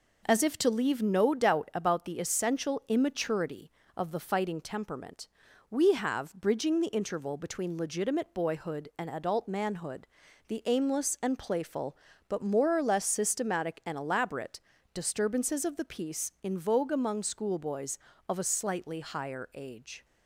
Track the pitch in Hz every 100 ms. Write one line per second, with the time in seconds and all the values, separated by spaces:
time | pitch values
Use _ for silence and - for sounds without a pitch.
0 | _ _ - 220 302 - 254 220 262 254
1 | 214 190 233 285 226 156 - 180 175 175
2 | - 170 175 - 220 269 285 277 - 226
3 | 277 - - 208 160 131 - _ _ -
4 | 175 160 - 190 180 165 - 214 214 135
5 | 110 - - _ - - _ 226 359 277
6 | 156 117 143 185 196 220 311 330 339 214
7 | 202 165 139 143 170 - 180 165 160 165
8 | 202 302 - - 170 160 170 151 151 -
9 | 165 151 170 220 214 196 214 185 165 127
10 | - _ - - _ 220 - 254 269 277
11 | 277 - 247 262 - 175 160 151 139 -
12 | - - _ 202 202 208 302 330 262 196
13 | - - 208 - 226 170 160 - - 147
14 | 147 196 233 135 - - _ _ _ -
15 | - - 214 247 247 294 339 294 277 -
16 | 160 156 - _ 190 190 165 233 269 294
17 | 240 214 202 - 214 180 151 139 139 -
18 | - _ - 185 180 - 214 180 - 165
19 | 156 156 139 131 - - 135 117 139 -
20 | _ _